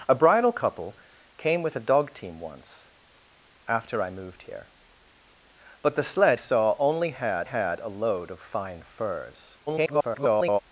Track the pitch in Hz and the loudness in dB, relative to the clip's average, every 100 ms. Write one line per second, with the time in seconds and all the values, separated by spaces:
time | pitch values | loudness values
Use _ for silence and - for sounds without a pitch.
0 | - 127 160 220 240 233 113 - 87 - | 2 6 6 6 2 2 -2 -2 -10 -12
1 | - - _ - 160 170 160 135 113 139 | -20 -20 _ -6 -2 0 -2 -4 2 2
2 | 147 - 98 82 82 69 - - - _ | 2 -8 -14 -12 -12 -12 -16 -18 -20 _
3 | _ _ _ _ _ _ - 113 - 113 | _ _ _ _ _ _ -4 -4 -2 -4
4 | 92 92 92 - - - - _ _ _ | -4 -6 -14 -16 -16 -16 -16 _ _ _
5 | _ _ _ _ _ _ - - 147 147 | _ _ _ _ _ _ -20 -4 -2 0
6 | 135 190 190 123 - 123 110 - 143 160 | -4 4 4 4 2 2 4 4 0 0
7 | 170 - 120 90 87 123 92 85 113 98 | -4 -4 -4 -2 -4 -4 -2 -4 -8 -4
8 | 113 92 87 90 - 110 98 85 - - | -2 -2 -6 -14 -8 -8 -8 -12 -16 -8
9 | 110 85 60 - - - - 156 156 147 | -6 -6 -8 -16 -20 -12 -6 -2 0 0
10 | 123 110 139 107 107 101 - | 0 0 2 4 4 0 0